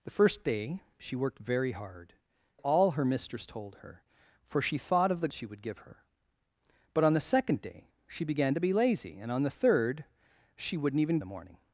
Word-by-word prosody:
The - - -12
first 205 0 +4
day 140 - -3 0.2
she - - -9
worked 135 -1 -3
very 125 +3 -1
hard, 90 -4 -14 0.4
all 155 +7 +4
her 145 -4 -1
mistress 125 -2 -2
told 100 -3 -12
her, - - -19 0.4
for 145 - -1
she 150 - 0
thought 180 +4 +2
of 170 -2 -2
the 160 - +1
she 120 - -8
would 105 -1 -15
give - - -8
her; - - -23 0.9
but 160 - +4
on 155 0 +7
the 160 - +3
second 260 - +2
day - - -14 0.2
she 170 - -6
began 145 -3 +1
to 165 - -2
be 180 +2 +1
lazy, 225 - +1
and 115 +4 -8
on 130 +3 +1
the 140 - 0
third 140 - +2 0.5
she - - -4
wouldn't 145 -1 0
even 160 +1 +2
the - - -7
morning. 95 -2 -14
145 Hz, 205 wpm, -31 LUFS, 115-170 Hz, 0.9 s, on